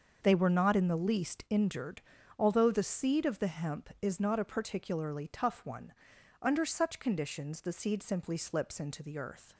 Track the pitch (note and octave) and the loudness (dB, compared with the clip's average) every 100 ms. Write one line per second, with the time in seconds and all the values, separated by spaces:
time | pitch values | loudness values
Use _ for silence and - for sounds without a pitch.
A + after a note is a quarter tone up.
0 | _ _ G3+ F#3 F3+ F3+ F#3+ G3+ F3+ E3 | _ _ 4 6 6 6 4 4 2 2
1 | F#3 A3 E3+ - - G#3 G3+ C3+ C#3+ F3+ | 2 0 -2 -10 -2 2 2 0 -8 -12
2 | - - - - G#3+ A3 A#3 G#3+ F#3+ - | -20 -20 -20 2 4 6 4 4 -2 -2
3 | C4 D4 D4 G3+ G3 D#3+ E3 C3+ - - | 0 2 0 0 -4 -2 -4 -4 -10 -6
4 | G3+ F3 G3+ A3 G3+ - A3 F#3+ - E3 | -4 0 0 0 -2 -4 -4 -8 -4 -4
5 | D#3 D3 D3+ - A#3+ - D3 A#2+ - - | -4 -6 -8 -2 -2 -2 -12 -12 -14 -20
6 | - - - _ - D4 D#4+ - D#4+ - | -20 -20 -20 _ 0 0 0 0 -2 0
7 | B3+ E3+ D3+ - C#3+ D#3 F3+ E3+ G#3 G3+ | -2 -2 -2 -6 -8 -6 -6 -4 -4 -4
8 | - F#3 - E3 - D#3+ - - D3 - | -2 -4 -2 -6 -2 -2 -2 -6 -8 -8
9 | D3 D3 B2+ - - | -10 -8 -8 -12 -20